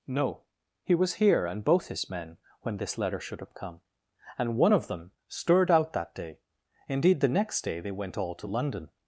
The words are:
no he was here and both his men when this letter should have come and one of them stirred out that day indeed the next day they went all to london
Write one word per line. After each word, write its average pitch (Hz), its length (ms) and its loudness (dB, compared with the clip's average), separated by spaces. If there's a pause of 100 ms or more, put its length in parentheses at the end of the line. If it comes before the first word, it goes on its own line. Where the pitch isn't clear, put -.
no 131 340 -2 (420)
he 185 120 4
was 180 200 0
here 170 300 4
and 92 180 -4
both 165 240 4
his - 220 -8
men 85 280 -6 (240)
when 107 160 -2
this 95 200 -4
letter 95 220 -2
should - 200 -10
have - 140 -12
come 87 280 -10 (560)
and 117 200 0
one 180 160 4
of 185 160 2
them 85 240 -8 (160)
stirred 180 420 2
out 160 240 2
that - 220 -4
day 80 240 -8 (480)
indeed 139 320 2
the 135 80 4
next 185 360 0
day 85 160 -4
they 95 120 -6
went 95 260 -6
all 90 180 -4
to - 120 -10
london 107 420 -4 (180)